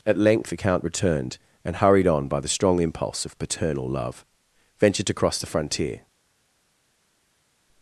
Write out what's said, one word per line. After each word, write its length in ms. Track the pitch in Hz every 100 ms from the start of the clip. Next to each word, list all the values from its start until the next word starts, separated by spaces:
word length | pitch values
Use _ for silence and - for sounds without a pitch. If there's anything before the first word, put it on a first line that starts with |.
At 120 | - 92
length 320 | 107 110 -
the 80 | 85
Count 260 | 101 90
returned; 580 | 85 - 95 78 64 - _ _
and, 100 | -
hurried 320 | 85 98 98 90
on 220 | 76 69
by 100 | 71
the 80 | 71
strong 340 | - 98 90
impulse 440 | 85 - 52 -
of 120 | - -
paternal 520 | 76 - 85 69 64
love, 360 | 67 60 - _ _ _ _ _ _
ventured 280 | 104 98 101
to 60 |
cross 280 | - 87 -
the 60 | -
frontier. 560 | 82 78 - 76 52 _ _ _ _ _ _ _ _ _ _ _ _ _ _ _ _ _ _